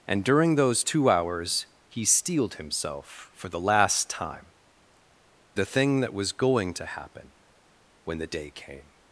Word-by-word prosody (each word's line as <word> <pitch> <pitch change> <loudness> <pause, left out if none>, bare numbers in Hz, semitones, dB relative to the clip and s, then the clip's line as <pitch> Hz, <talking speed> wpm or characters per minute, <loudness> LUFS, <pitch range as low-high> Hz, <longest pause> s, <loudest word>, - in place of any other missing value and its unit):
And 100 0 -2
during 155 +5 +4
those 130 -6 +3
two 145 -5 +2
hours 85 0 0 0.2
he 115 - -8
steeled 150 - +4
himself 75 -1 -7
for - - -13
the 85 - -7
last 105 +2 +3
time - - -9 1.0
the 95 - -1
thing 135 +2 +1
that 125 - -3
was 100 -1 -2
going 115 -5 0
to - - -8
happen - - -14 0.7
when 80 0 -7
the 80 - -7
day 75 -1 -9
came. 70 0 -18
100 Hz, 150 wpm, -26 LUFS, 85-130 Hz, 1.0 s, during